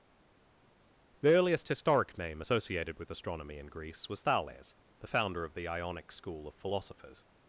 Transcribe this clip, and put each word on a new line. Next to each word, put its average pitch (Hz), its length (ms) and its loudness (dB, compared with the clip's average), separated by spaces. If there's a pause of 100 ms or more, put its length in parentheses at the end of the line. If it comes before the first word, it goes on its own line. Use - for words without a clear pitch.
(1200)
The 147 120 10
earliest 180 360 6
historic 139 480 2
name 80 240 -4
associated 82 600 0
with 82 120 -10
astronomy 76 480 -6
in 71 80 -10
Greece 80 420 -10
was 101 140 -6
Thales, 76 540 0 (240)
the - 80 -12
founder 95 360 0
of 76 120 -8
the 85 120 -4
Ionic 85 440 -4
school 78 340 -10
of 73 80 -10
philosophers. - 720 -6 (240)